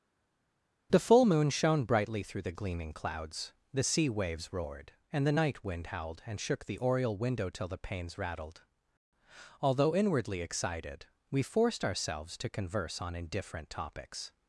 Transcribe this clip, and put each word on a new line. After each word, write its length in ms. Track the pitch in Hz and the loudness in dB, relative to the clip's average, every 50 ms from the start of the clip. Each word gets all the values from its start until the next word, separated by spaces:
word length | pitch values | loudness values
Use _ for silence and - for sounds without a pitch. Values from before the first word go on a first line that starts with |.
| _ _ _ _ _ _ _ _ _ _ _ _ _ _ _ _ _ _ | _ _ _ _ _ _ _ _ _ _ _ _ _ _ _ _ _ _
The 140 | - 175 - | 4 4 8
full 200 | - 226 247 262 | 8 8 10 10
moon 280 | 220 165 151 151 147 | 8 6 6 6 4
shone 320 | - - - 156 156 151 120 | 4 4 4 4 4 4 4
brightly 400 | - 123 107 104 104 113 104 92 | 4 4 4 4 2 -2 -4 -4
through 180 | - - 98 | -4 -6 -4
the 180 | 90 95 85 - | -4 -4 -4 -2
gleaming 340 | 104 95 87 85 82 78 76 | -2 -2 -2 -2 -4 -6 -8
clouds, 600 | - - 87 80 80 80 80 - - - - _ _ _ _ | -6 -6 -6 -4 -4 -8 -8 -8 -10 -10 -10 _ _ _ _
the 120 | - 131 123 | -2 -2 0
sea 260 | - - 170 160 135 | 2 2 2 2 2
waves 420 | 110 104 95 87 82 78 80 - | 2 0 0 -2 -2 -6 -8 -6
roared, 420 | - 92 82 73 71 69 - - _ _ _ _ - | -6 -6 -4 -4 -8 -12 -14 -20 _ _ _ _ -2
and 120 | 147 139 | 2 2
the 120 | 147 147 | 4 4
night 320 | 160 160 147 - - - | 4 2 2 0 -2 -6
wind 220 | 101 87 85 85 | -4 -4 -4 -6
howled 340 | - - 87 80 80 82 - - | -6 -6 -6 -6 -6 -8 -10 -8
and 120 | 117 104 95 | -8 -8 -6
shook 260 | - - 147 - - | -2 -4 -4 -4 -4
the 120 | - 104 | -8 -6
oriel 400 | - 123 123 127 127 127 117 104 | -2 0 0 2 2 0 0 -2
window 320 | 95 117 127 127 113 98 90 | -2 -2 -2 0 -2 -4 -4
till 180 | - - 98 | -4 -6 -6
the 120 | 87 92 - | -6 -6 -8
panes 400 | - - 104 90 87 85 - - | -6 -6 -6 -6 -6 -8 -6 -6
rattled. 420 | 95 87 85 80 78 78 - - _ _ _ _ _ _ _ _ _ _ _ _ _ _ - - - - - - | -4 -4 -4 -6 -8 -12 -12 -18 _ _ _ _ _ _ _ _ _ _ _ _ _ _ -20 -20 -20 -20 -8 0
Although 340 | - 139 131 131 143 156 165 | 2 2 4 6 4 4 4
inwardly 460 | 190 214 202 170 127 107 107 98 87 | 4 2 4 2 2 0 0 -2 -4
excited, 680 | 85 82 - - - 95 85 82 78 73 69 - - _ _ _ _ _ | -4 -4 -4 -4 -2 -2 -4 -4 -6 -8 -12 -12 -16 _ _ _ _ _
we 100 | 135 135 | -2 -2
forced 420 | 127 - - 220 233 233 - - - | -2 2 2 2 2 2 2 0 -2
ourselves 540 | 113 92 - - - 82 76 78 87 - | -2 -2 -2 -4 -4 -4 -6 -8 -10 -10
to 140 | - - 107 | -8 -8 -6
converse 500 | - - 98 85 95 107 85 78 - - | -4 -4 -6 -2 -2 -2 -2 -2 -6 -6
on 140 | 90 87 87 | -6 -6 -6
indifferent 560 | 87 87 80 - 98 - - - 82 76 _ | -6 -6 -4 -6 -6 -6 -6 -10 -10 -10 _
topics. 600 | - - 82 73 _ - 65 _ - - - - _ _ _ | -8 -8 -8 -8 _ -14 -14 _ -12 -12 -12 -12 _ _ _